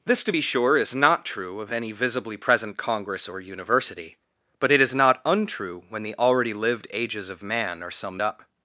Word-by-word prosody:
This, 245 0 +2
to 215 - -1
be 165 -7 +2
sure, 130 -4 +3
is 125 - 0
not 145 +5 +5
true 90 +3 -7
of 110 +2 -10
any 115 -1 -3
visibly 115 -1 -3
present 110 -3 +2
congress 105 -4 -4
or 95 - -10
university, 95 -3 -2 0.4
but 135 - +2
it 145 -1 +8
is 130 -1 +4
not 130 -1 +5
untrue 95 - -1
when 110 -1 -8
the 110 0 -7
already 125 -1 +3
lived 110 +1 -2
ages 110 -4 -4
of 95 - -12
man 100 -5 -3
are 85 - -9
summed 95 +2 -5
up. 105 0 -2
115 Hz, 200 wpm, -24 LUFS, 100-125 Hz, 0.4 s, it